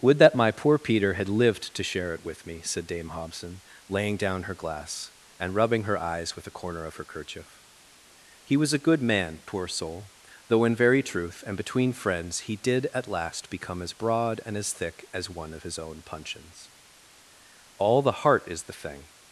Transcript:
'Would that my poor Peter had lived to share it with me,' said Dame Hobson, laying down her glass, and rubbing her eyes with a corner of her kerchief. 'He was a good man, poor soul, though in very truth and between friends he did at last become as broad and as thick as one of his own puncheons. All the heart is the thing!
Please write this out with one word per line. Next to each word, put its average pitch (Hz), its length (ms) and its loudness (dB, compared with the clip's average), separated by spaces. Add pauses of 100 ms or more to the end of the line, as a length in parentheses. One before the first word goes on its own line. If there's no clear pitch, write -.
'Would 139 160 6
that 156 160 10
my 117 160 4
poor 147 300 2
Peter 101 340 2
had 98 160 -2
lived 110 460 2
to 98 100 -4
share 90 300 -4
it 80 100 -12
with 82 220 -10
me,' 82 160 -12
said 85 260 -6
Dame 85 220 -8
Hobson, 82 520 -12 (280)
laying 101 260 0
down 92 280 0
her 95 100 -8
glass, 78 580 -8 (260)
and 92 160 -4
rubbing 113 300 2
her 101 140 -2
eyes 85 380 -6
with 87 120 -14
a 92 40 -14
corner 85 340 -10
of 78 100 -12
her - 80 -12
kerchief. - 580 -14 (840)
'He 139 100 2
was 147 160 2
a 151 60 2
good 160 240 4
man, 92 440 2
poor 92 220 -4
soul, 87 460 -8 (340)
though 117 160 6
in 117 100 4
very 123 280 6
truth 87 420 -6
and 98 140 -6
between 127 340 0
friends 87 500 -4
he 110 140 -6
did 127 380 0
at 127 140 -4
last 85 420 -6
become 90 320 -8
as 87 100 -8
broad 113 540 -2
and 107 100 -6
as 104 160 -6
thick - 400 -8
as 92 180 -6
one 80 220 -10
of 80 120 -14
his 85 160 -10
own 78 240 -12
puncheons. 78 680 -16 (1080)
All 120 260 4
the 123 200 0
heart 143 240 6
is 85 160 -8
the - 80 -16
thing! 71 380 -14 (220)